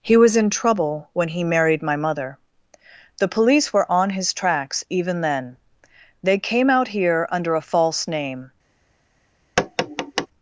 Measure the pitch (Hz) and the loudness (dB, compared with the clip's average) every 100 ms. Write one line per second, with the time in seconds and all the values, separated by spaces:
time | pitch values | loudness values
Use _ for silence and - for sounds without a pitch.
0 | - 226 233 226 214 - 226 208 151 151 | 6 6 6 6 0 0 0 2 0 -4
1 | 147 175 165 170 170 165 160 156 156 147 | -6 -4 -2 -2 0 2 2 0 0 -2
2 | 156 147 131 139 _ _ _ _ - - | -2 -4 -8 -12 _ _ _ _ -20 -20
3 | _ - 190 220 226 294 - 202 - 180 | _ -4 -2 2 4 4 2 0 2 0
4 | 196 190 180 - 185 156 135 - - 185 | 0 -2 -6 -4 -2 -2 -4 -10 -4 -4
5 | 175 175 160 139 127 127 _ _ _ _ | -2 -2 -2 -4 -6 -16 _ _ _ _
6 | _ _ 180 196 - 240 262 262 247 208 | _ _ 0 0 0 0 4 2 0 0
7 | 180 165 165 180 170 160 - 175 165 156 | 0 0 -2 -4 -2 -2 0 0 0 -2
8 | - 156 143 131 131 _ _ _ _ _ | -6 -6 -6 -10 -16 _ _ _ _ _
9 | _ _ _ _ _ - - - - 302 | _ _ _ _ _ -4 -4 -8 -8 -10
10 | - - - _ | -8 -8 -10 _